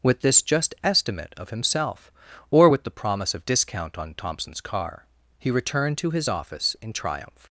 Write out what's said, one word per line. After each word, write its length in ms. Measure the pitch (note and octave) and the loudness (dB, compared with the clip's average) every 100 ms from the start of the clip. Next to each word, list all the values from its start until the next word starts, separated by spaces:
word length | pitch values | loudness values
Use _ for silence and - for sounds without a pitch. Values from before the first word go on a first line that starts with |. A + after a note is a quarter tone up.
With 180 | B2+ B2 | 2 2
this 200 | C3+ - | 6 6
just 320 | - D#3 D#3+ - | 6 0 0 -2
estimate 500 | F#3 G3 - F2+ D#2 - | 0 0 -2 -6 -10 -14
of 120 | - | -10
himself 600 | A2 - D#3 D3 - - _ - - - | -6 -2 -2 -2 -6 -18 _ -20 -20 2
or 180 | D3+ E3+ | 8 8
with 160 | C#3 | 6
the 80 | - | -2
promise 420 | - G#2+ G2+ F#2+ | -6 -4 -2 -4
of 120 | G2+ - | -6 -2
discount 520 | B2+ - G2+ D#2+ E2+ | -2 -2 -6 -8 -8
on 160 | D#2+ | -10
Thompson's 480 | D#2+ F2 D#2+ - - | -8 -8 -8 -10 -10
car 440 | - G2+ E2 - _ _ _ _ | -6 -4 -4 -10 _ _ _ _
he 120 | C3+ | 0
returned 460 | B2 - C#3+ C#3+ D3 | 0 0 -2 -2 -2
to 120 | E3+ | -2
his 180 | E3 D3 | -2 -2
office 480 | F2 D2 D#2 - - | -4 -6 -6 -6 -6
in 120 | A2+ | -10
triumph. 580 | - F2+ D2 - _ - | -6 -4 -6 -10 _ -20